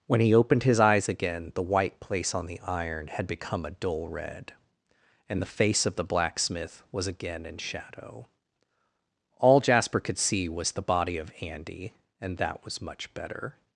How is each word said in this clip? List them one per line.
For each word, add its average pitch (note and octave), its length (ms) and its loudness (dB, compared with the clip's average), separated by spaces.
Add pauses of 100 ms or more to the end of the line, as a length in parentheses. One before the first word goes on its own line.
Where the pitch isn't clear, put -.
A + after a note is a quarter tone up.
When A#2+ 120 4
he A2+ 140 6
opened A#2 300 6
his B2 160 4
eyes G#2 280 6
again E2+ 480 -4
the F#2+ 60 -2
white F#2+ 380 0
place - 360 -4
on E2+ 120 -4
the F2 140 -10
iron E2 460 -6
had F#2+ 200 -6
become F2 380 -6
a D2+ 60 -8
dull E2+ 380 -4
red, D#2 440 -10 (760)
and G2 120 -2
the F#2+ 40 -2
face - 400 2
of G2+ 100 0
the F2+ 80 -2
blacksmith E2+ 880 -2
was F#2 160 -4
again F2 380 -8
in D#2+ 120 -12
shadow. - 680 -12 (1080)
All C3 220 8
Jasper A#2+ 400 4
could - 180 -4
see F#2 320 -2
was E2 240 -4
the - 80 -6
body F2 360 0
of D#2 140 -8 (100)
Andy, E2+ 520 -10 (260)
and F#2+ 180 -6
that - 260 -2
was - 180 -12
much - 320 -12
better. - 440 -10 (180)